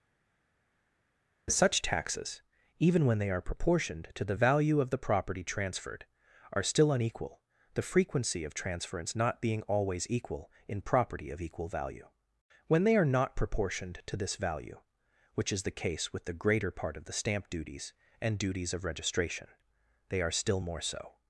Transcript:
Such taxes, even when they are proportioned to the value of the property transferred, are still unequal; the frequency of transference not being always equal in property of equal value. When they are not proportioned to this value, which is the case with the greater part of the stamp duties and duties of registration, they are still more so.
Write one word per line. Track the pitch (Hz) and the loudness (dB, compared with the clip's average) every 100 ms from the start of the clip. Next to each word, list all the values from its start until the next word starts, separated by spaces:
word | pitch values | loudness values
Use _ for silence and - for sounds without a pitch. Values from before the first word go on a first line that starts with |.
| _ _ _ _ _ _ _ _ _ _ _ _ _ _ - | _ _ _ _ _ _ _ _ _ _ _ _ _ _ -2
Such | - 196 - | 4 4 4
taxes, | - 85 - - - - _ _ _ _ | 0 -2 -2 -8 -8 -14 _ _ _ _
even | 160 175 135 | 4 6 4
when | 110 | 4
they | 101 | 2
are | 90 | 0
proportioned | - - - 170 - 82 80 | -2 0 2 2 0 -6 -10
to | - | -6
the | 104 | -2
value | 95 123 147 151 151 | 4 4 4 4 2
of | 127 | 2
the | 127 | -2
property | - 101 - 92 90 | 2 0 0 -6 -4
transferred, | - 95 - - - - _ _ - - | -4 -4 -4 -8 -12 -16 _ _ -20 -4
are | 101 | -2
still | - - 151 | 2 4 4
unequal; | 131 113 - - - _ _ _ | 4 0 -2 -10 -10 _ _ _
the | - - | -4 2
frequency | 180 190 143 117 90 | 2 4 0 -2 -4
of | 76 | -6
transference | - 98 87 - 92 82 110 | -6 -6 -6 -6 -6 -4 0
not | 120 - | 0 2
being | 117 110 | -2 -2
always | - 104 98 90 - | 0 0 0 -2 -2
equal | 120 - 73 - _ - | -4 -2 -8 -8 _ -8
in | 101 | -8
property | - 131 117 87 - | 2 2 2 -4 -8
of | 76 | -6
equal | 82 - 82 | -8 -6 -6
value. | 82 69 58 - _ _ _ _ _ _ | -4 -6 -8 -18 _ _ _ _ _ _
When | 160 | 4
they | 208 220 | 6 6
are | 156 | 6
not | 127 131 - | 4 2 0
proportioned | 113 - 98 - 92 87 - | 0 0 0 -2 -8 -10 -8
to | 101 | -4
this | 95 - | -4 -2
value, | 92 76 58 - _ _ _ _ _ - | -2 -2 -8 -14 _ _ _ _ _ -4
which | - | 0
is | 98 | -2
the | 95 | -2
case | - 101 78 - | -4 -4 -2 -4
with | 95 - | -6 -8
the | |
greater | 85 104 110 95 | 0 2 2 0
part | - 85 78 | -4 -6 -6
of | - | -8
the | |
stamp | - 113 101 - | -4 -2 -2 -4
duties | 85 76 69 - _ _ _ | -6 -6 -10 -14 _ _ _
and | 113 104 | -2 0
duties | 95 92 87 | -2 -2 -2
of | 87 | -2
registration, | 90 78 - - 85 - - _ _ _ _ _ _ | -4 -4 -2 0 0 -4 -12 _ _ _ _ _ _
they | 95 | 0
are | 82 | 0
still | - - 95 | 0 2 2
more | 87 80 | 0 -4
so. | - - - _ | -6 -8 -12 _